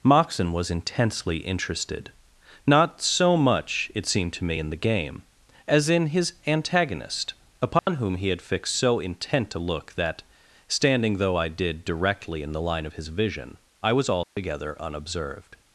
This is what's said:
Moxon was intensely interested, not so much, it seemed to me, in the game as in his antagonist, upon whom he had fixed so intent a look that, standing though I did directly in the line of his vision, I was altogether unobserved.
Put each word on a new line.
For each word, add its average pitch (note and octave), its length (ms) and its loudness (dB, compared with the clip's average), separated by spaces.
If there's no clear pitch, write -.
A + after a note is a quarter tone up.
Moxon C3+ 480 4
was E2+ 200 -2
intensely F2 680 0
interested, E2 720 -6
not D3 380 4
so F3 340 4
much, A#2+ 560 0
it - 140 -4
seemed F2 260 0
to - 100 -6
me, E2 160 0
in D#2 140 -4
the D#2+ 140 -6
game G2 420 -2
as D3+ 220 4
in E3+ 180 4
his E3+ 260 0
antagonist, D3+ 880 -2
upon E3+ 360 2
whom G2+ 200 0
he F#2+ 120 -2
had F2 140 0
fixed - 340 -4
so A#2+ 240 2
intent F#2 560 -4
a E2+ 40 -4
look E2+ 340 -4
that, E2 280 -4
standing A2+ 500 2
though F#2+ 180 2
I E2 120 0
did E2 360 -4
directly E2+ 600 -2
in D2+ 80 -6
the D#2 100 -4
line E2 240 -2
of D2+ 80 -10
his D#2+ 140 -10
vision, D#2+ 500 -4
I A2 100 2
was C3 160 2
altogether E2 720 -4
unobserved. D2+ 760 -8